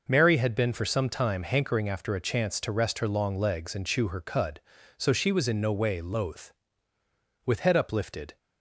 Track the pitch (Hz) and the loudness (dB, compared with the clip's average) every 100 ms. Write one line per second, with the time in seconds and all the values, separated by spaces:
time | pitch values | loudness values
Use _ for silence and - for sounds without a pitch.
0 | - 131 165 156 123 110 120 117 107 135 | 2 4 6 6 2 2 0 0 -2 0
1 | 131 - 120 95 87 131 139 117 104 98 | 0 0 0 0 0 0 2 0 0 -4
2 | - 98 - 123 107 - - 104 113 - | -2 -4 -2 -2 -2 -4 -4 0 0 0
3 | 110 104 101 98 104 85 85 98 92 - | -2 0 0 0 0 -2 -6 -6 -2 -2
4 | 107 90 - 135 85 73 _ - - _ | -2 -4 -4 -4 -4 -8 _ -20 -20 _
5 | - 127 196 190 120 110 107 101 110 90 | 0 2 2 0 0 0 0 0 0 -2
6 | 87 110 90 - - _ _ _ _ _ | -4 -4 -4 -8 -20 _ _ _ _ _
7 | _ _ _ _ - 113 180 170 - 110 | _ _ _ _ -2 2 4 2 2 -2
8 | - 82 73 - _ _ | -2 -8 -12 -16 _ _